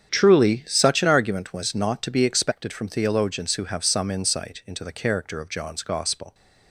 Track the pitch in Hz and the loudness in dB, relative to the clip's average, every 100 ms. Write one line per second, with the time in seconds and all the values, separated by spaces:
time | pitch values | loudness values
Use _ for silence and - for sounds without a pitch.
0 | _ - 196 175 110 117 - - 135 - | _ 4 8 8 6 2 -2 2 4 4
1 | 175 147 113 95 90 90 - 104 101 123 | 4 4 2 -6 -8 -8 -6 -2 -2 -2
2 | - 127 127 - - - 110 - 104 - | -4 0 2 2 -2 -4 -8 -8 -6 -2
3 | 107 110 101 95 85 - 92 90 - 104 | 0 2 0 -2 -4 -4 -4 -4 0 0
4 | 98 95 92 - - - - 90 85 - | -2 -2 -2 -2 -6 -14 -14 -10 -10 -4
5 | 120 101 - 80 78 87 78 80 - 82 | -2 -2 -4 -10 -8 -8 -8 -10 -6 -4
6 | 80 - - _ _ _ _ | -4 -6 -10 _ _ _ _